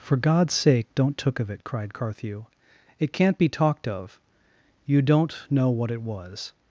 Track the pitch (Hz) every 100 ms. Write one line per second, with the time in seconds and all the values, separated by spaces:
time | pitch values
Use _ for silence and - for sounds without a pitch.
0 | - 135 151 165 165 - 151 123 110 -
1 | 135 143 139 127 104 101 - 113 104 -
2 | 113 107 113 104 113 _ _ _ _ _
3 | 151 - 190 - 160 - 156 147 120 95
4 | 92 - _ _ _ _ _ _ - 143
5 | 135 151 156 - - 139 127 117 117 117
6 | 113 101 90 95 - _ _